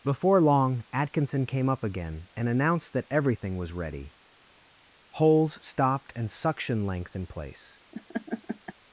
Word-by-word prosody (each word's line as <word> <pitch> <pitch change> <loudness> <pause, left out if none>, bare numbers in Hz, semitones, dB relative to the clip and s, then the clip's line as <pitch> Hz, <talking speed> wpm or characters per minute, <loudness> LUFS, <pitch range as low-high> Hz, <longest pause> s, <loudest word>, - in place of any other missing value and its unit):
Before 180 +8 +4
long 135 -5 +4
Atkinson 140 0 0
came 130 +1 -1
up 130 -3 -1
again, 85 -5 -6
and 120 +1 -2
announced 150 +7 +2
that 130 -2 -2
everything 120 -10 0
was 90 -2 -6
ready, 75 -5 -9 1.0
holes 155 0 +4
stopped 135 -1 +1
and 115 -3 -2
suction 125 -9 0
length 90 -2 -7
in 95 -2 -7
place. - - -11
130 Hz, 130 wpm, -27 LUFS, 95-145 Hz, 1.0 s, Before